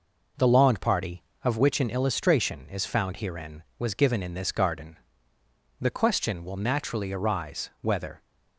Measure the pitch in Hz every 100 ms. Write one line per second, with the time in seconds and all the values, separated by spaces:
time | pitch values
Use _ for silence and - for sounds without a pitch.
0 | _ _ _ - 127 127 135 113 123 92
1 | 82 87 _ _ 127 110 139 - 127 127
2 | 135 - - 139 - 82 - 98 - 117
3 | 95 87 95 85 78 78 - _ 120 -
4 | 139 113 90 87 95 - 92 78 78 82
5 | _ _ _ _ _ _ _ _ 120 -
6 | 233 - - 87 85 95 107 143 - 110
7 | 98 95 107 95 78 - - _ 110 95
8 | 80 - _ _ _